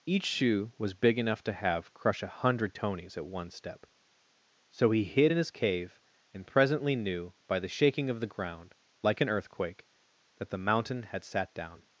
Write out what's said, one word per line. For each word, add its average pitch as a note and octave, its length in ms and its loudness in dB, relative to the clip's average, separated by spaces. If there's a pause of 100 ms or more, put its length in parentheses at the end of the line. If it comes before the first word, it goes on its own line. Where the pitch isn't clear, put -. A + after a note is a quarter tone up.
Each F#3+ 200 0
shoe A2+ 520 0
was G2+ 180 -4
big A#2 240 4
enough A2+ 240 -2
to A2 100 -4
have F2 400 -2
crush - 300 0
a G2 40 -6
hundred A#2 480 0
Tonys F2+ 440 -6
at D#2+ 80 -8
one F2 240 -8
step. - 360 -14 (840)
So A#2 220 2
he A2 120 4
hid C3+ 300 4
in E3 80 2
his E3 120 0
cave, F2+ 500 -2 (340)
and F#2+ 120 -12
presently C#3 480 2
knew F2+ 380 -4 (140)
by F#2+ 120 0
the F#2 100 -4
shaking C#3 420 2
of A#2 100 -6
the A2+ 60 -4
ground, F2 480 -10 (280)
like G#2+ 200 2
an C3 80 0
earthquake, F#2 580 -6 (480)
that - 140 -12
the G2 80 -6
mountain A2+ 460 0
had G2 200 -10
sat - 300 -4
down. E2 320 -12 (140)